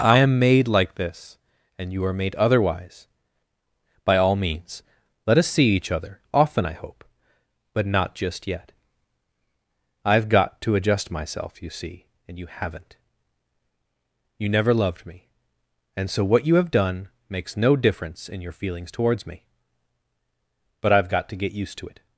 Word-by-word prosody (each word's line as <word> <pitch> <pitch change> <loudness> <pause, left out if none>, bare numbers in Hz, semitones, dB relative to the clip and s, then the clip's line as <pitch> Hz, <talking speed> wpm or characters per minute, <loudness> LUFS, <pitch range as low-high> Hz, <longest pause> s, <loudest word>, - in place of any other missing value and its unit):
I 115 0 +7
am 135 -1 +5
made 130 0 +6
like 95 -4 +2
this, 85 -3 -8 0.4
and 90 0 -9
you 95 0 -4
are 95 - -2
made 95 +1 -3
otherwise. 95 -7 +1 1.0
By 95 - +4
all 95 +1 +4
means, 90 -2 -5 0.5
let - - +5
us 165 0 +5
see 145 - +4
each 90 - -4
other, 100 +5 -6
often 150 -8 +3
I 80 - -4
hope, - - -15 0.7
but 105 - 0
not 95 -3 -1
just - - -6
yet. - - -7 1.3
I've 110 +1 +3
got 105 -3 +3
to 110 - -1
adjust 100 +1 0
myself, 75 -3 -8
you - - -11
see, - - -12 0.2
and 85 +1 -15
you 90 - -11
haven't. - - -11 1.4
You 105 - -3
never 110 +3 +3
loved 95 -6 -1
me, 90 +1 -19 0.7
and 95 0 -5
so 100 +1 -1
what 120 +9 +3
you 165 - +5
have 175 -1 +3
done 95 -3 0 0.2
makes 95 -3 -8
no 125 +7 +4
difference 95 - -2
in 100 - -11
your 85 -1 -11
feelings 90 -2 -8
towards 115 -1 -1
me. - - -16 1.4
But 105 - +3
I've 100 -2 +4
got 90 -3 -2
to - - -10
get 100 0 -4
used 100 -2 -8
to - - -11
it." - - -17
100 Hz, 165 wpm, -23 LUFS, 90-115 Hz, 1.4 s, I